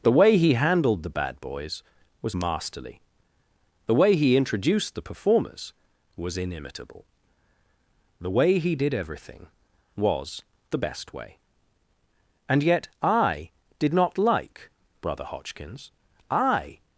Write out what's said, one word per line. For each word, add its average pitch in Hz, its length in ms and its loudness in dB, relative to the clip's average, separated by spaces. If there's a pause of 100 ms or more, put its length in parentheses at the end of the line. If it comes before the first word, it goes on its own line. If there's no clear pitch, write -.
The 117 80 6
way 196 260 6
he 165 180 4
handled 135 480 2
the 80 80 -8
bad 67 280 -6
boys 71 440 -10 (400)
was 110 120 -6
masterly. 78 680 -6 (880)
The 113 80 2
way 190 200 6
he 139 220 4
introduced 135 580 0
the 107 60 -8
performers - 720 -2 (420)
was 87 220 -6
inimitable. 85 680 -10 (1160)
The 90 100 -4
way 165 280 4
he 165 180 0
did 139 180 -2
everything 78 520 -10 (500)
was 90 460 -2 (280)
the 160 80 -2
best - 340 -8
way. 55 260 -14 (1080)
And 143 140 2
yet 170 240 2 (160)
I 104 460 0 (320)
did 147 120 2
not 180 260 2
like 190 520 -2 (300)
Brother 73 240 -4
Hotchkins. - 680 -14 (400)
I 226 480 -2 (200)